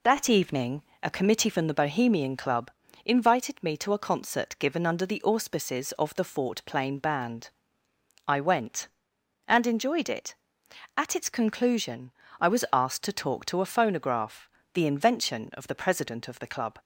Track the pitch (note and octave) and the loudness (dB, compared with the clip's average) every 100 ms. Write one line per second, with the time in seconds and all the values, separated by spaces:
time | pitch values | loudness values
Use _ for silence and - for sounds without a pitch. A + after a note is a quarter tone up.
0 | A#3+ C#4+ - G#3+ F3 C#3 A#2+ C#3+ _ _ | 4 2 6 4 4 -2 -2 -6 _ _
1 | - - G3 A3 A3 F3+ D#3+ D3 D3 F3 | -8 0 2 4 2 2 0 2 0 4
2 | B3 F#3+ C3+ C3 - A#2+ B2 _ _ - | 4 4 0 -2 -2 -2 -4 _ _ -10
3 | - B3 A#3 B3 - - E3+ D3+ - G3+ | 0 4 6 4 0 -6 -4 -4 -2 -2
4 | - E3 - C3+ - - C#3 E3+ E3+ E3+ | 0 -2 -2 -4 -4 -2 -2 0 0 0
5 | F#3 G#3+ - A3 - D#3 - B2+ C3 - | -2 0 0 0 -2 -6 -4 -4 -6 -2
6 | D3+ - - - B2+ - - D3 C3+ C#3 | -2 -2 -4 -2 -4 -6 -4 -2 -2 -2
7 | D#3 D3 A#2+ A#2 - _ _ _ _ _ | -2 -2 -4 -8 -14 _ _ _ _ _
8 | _ _ - C#3+ D3+ E3+ A2 - - _ | _ _ -2 0 2 0 -2 -10 -12 _
9 | _ _ _ _ - A#3 A#3+ A3+ B3+ E4 | _ _ _ _ 2 4 4 0 0 -2
10 | B3+ - - - _ _ _ - - - | -2 -6 -8 -16 _ _ _ -20 -6 -4
11 | D4+ F4 - - A3 - B3 A#3 - A#2+ | -2 -4 -4 0 0 2 0 0 -4 -8
12 | B2+ _ - - F3 A#3+ - C3 C3 - | -14 _ -20 0 2 2 4 2 2 -2
13 | - - C#3+ B2 - F3+ F#3+ - A3+ E3+ | -6 -4 -4 -4 -2 -4 0 2 2 2
14 | C3+ A#2+ A2 - - _ _ F3+ D#3 C#3+ | 0 -2 -2 -8 -20 _ _ 0 2 4
15 | A3+ A#3+ - A#2 A2 - - C3+ - F3+ | 2 2 -2 -4 -8 -14 -10 -4 0 0
16 | C#3+ A#2 B2 A#2+ - - A2+ - | -2 -8 -10 -14 -10 -6 -6 -8